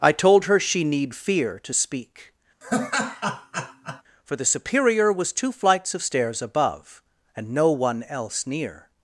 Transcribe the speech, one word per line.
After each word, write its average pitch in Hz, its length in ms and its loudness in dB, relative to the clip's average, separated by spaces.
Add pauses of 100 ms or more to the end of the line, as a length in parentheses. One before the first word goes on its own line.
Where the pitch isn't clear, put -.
I 147 100 6
told 190 340 6
her 196 140 4
she - 240 -2
need 143 320 -2
fear 123 440 -2
to - 140 -10
speak, - 600 -6 (1900)
for 143 120 -6
the 131 80 -6
Superior 226 680 2
was 180 220 -2
two 262 180 -2
flights 185 420 2
of 175 100 -6
stairs 117 400 -2
above, 113 600 -4 (340)
and 110 140 -10
no 156 220 4
one 123 320 -2
else 123 420 -8
near. 131 440 -8 (140)